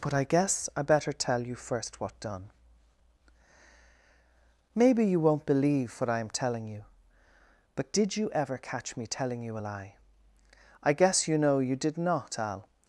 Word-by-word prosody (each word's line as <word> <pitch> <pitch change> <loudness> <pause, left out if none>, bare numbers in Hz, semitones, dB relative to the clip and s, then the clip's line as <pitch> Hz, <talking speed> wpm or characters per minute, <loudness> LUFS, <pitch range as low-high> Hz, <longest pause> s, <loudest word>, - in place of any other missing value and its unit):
But 145 - -4
I 140 0 +3
guess 170 +8 +2
I 145 - -1
better 150 0 +3
tell 125 -3 -1
you 125 0 -8
first - - -6
what - - -8
done. 105 -2 -10 2.2
Maybe 235 0 +6
you 185 -4 +3
won't 155 -2 +3
believe 140 -5 +2
what 130 - -1
I 115 0 +1
am 110 -1 -7
telling 115 -1 -3
you 105 -1 -13 0.9
but 135 0 -6
did 210 0 +2
you 215 0 -1
ever 135 -4 -2
catch 125 0 -8
me 120 -3 -7
telling 125 -3 -4
you 115 -1 -8
a - - -7
lie? 100 -2 -10 0.9
I 145 - +4
guess 185 +2 +5
you 155 -1 +2
know 145 -2 +4
you 130 0 0
did 155 +4 -2
not 170 -8 -2
Al. 100 -3 -6
135 Hz, 170 wpm, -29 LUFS, 115-155 Hz, 2.2 s, Maybe